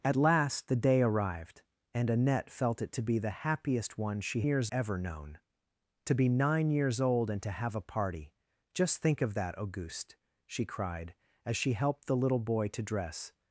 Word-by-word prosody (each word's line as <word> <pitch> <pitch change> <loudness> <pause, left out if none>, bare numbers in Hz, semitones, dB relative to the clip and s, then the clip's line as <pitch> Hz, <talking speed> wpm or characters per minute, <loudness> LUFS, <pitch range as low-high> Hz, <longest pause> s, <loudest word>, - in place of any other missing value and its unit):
At 135 0 +3
last 150 0 +4
the 130 - +2
day 130 +1 +5
arrived, 100 -8 0 0.3
and 120 0 0
Annette 125 +3 +2
felt 115 -3 -1
it - - -4
to 125 - -2
be 115 0 +1
the 110 -2 -5
happiest 145 -8 -1
one 105 -1 -3
she 115 +4 -2
years 135 -6 +1
ever 115 -6 -1
known." 80 -4 -8 0.7
To - - +3
be 130 0 +4
nine 150 +5 +3
years 135 -4 +2
old 120 -3 +3
and 100 -2 -3
to 105 - -4
have 110 +4 -4
a 110 - -2
party! 90 -6 -5 0.4
Just 180 -3 +2
think 155 -2 +2
of 115 -6 0
that, 90 -4 -3
Auguste! 95 -5 -7 0.3
she - - -3
cried, 85 -3 -6 0.3
as 115 -1 -1
she 130 - +2
helped 145 +4 -1
the 135 - +2
little 130 0 +3
boy 110 -2 0
to 110 - -6
dress. 100 -6 -5
115 Hz, 190 wpm, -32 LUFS, 100-130 Hz, 0.7 s, day